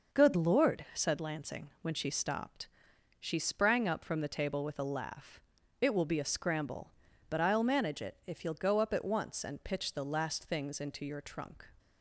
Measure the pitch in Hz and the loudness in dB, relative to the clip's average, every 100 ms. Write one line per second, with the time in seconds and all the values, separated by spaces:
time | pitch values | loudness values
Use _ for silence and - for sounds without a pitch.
0 | _ - 285 175 165 220 311 - - - | _ 8 8 8 4 6 6 2 -8 -4
1 | - 147 156 151 - - 147 _ 165 160 | -2 -2 -4 -6 -8 -10 -12 _ -6 -4
2 | - - - 139 - - - _ - _ | -4 -4 -4 -4 -8 -14 -20 _ -20 _
3 | _ _ - 165 - - 202 240 214 160 | _ _ -4 -2 -2 2 4 4 2 -2
4 | - 156 147 - 147 143 147 - 139 139 | -2 -2 -2 -2 -2 -2 -4 -4 -4 -4
5 | 117 - - - _ _ _ _ 277 208 | -6 -10 -16 -20 _ _ _ _ 2 2
6 | 156 160 143 - 175 160 139 - - _ | 2 0 -2 -2 0 0 -2 -6 -12 _
7 | - _ - 160 175 220 233 277 180 147 | -20 _ -6 0 2 4 2 2 0 -4
8 | 98 - - 160 165 156 190 208 220 208 | -8 -10 -12 -6 -4 0 2 2 2 0
9 | - 214 - - - 143 - 190 - - | 0 -2 -2 -8 -8 -8 -6 -4 -4 -4
10 | 139 156 160 - - 160 139 147 147 - | -2 -2 -2 -4 -4 -4 -4 -6 -8 -6
11 | 143 143 - - - - - - _ _ | -8 -8 -10 -10 -10 -14 -20 -20 _ _